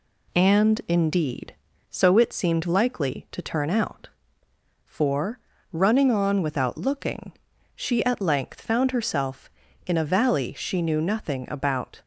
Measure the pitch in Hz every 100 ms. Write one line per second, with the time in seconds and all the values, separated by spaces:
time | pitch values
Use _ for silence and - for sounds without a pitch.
0 | _ _ _ 175 185 202 214 220 - 175
1 | 160 175 143 - - - _ _ _ -
2 | 185 196 233 - 175 165 170 180 254 -
3 | 139 - - - - 156 147 208 - -
4 | - _ _ _ _ _ _ _ _ -
5 | 147 139 180 240 _ _ _ 165 196 247
6 | 269 214 196 196 156 147 127 - 226 277
7 | 131 - - - _ _ _ - - 240
8 | 254 240 180 143 - - - 233 262 254
9 | - 151 135 131 - _ _ _ - 165
10 | 147 185 254 156 117 - - 180 165 156
11 | 165 214 - 131 - 135 143 131 - -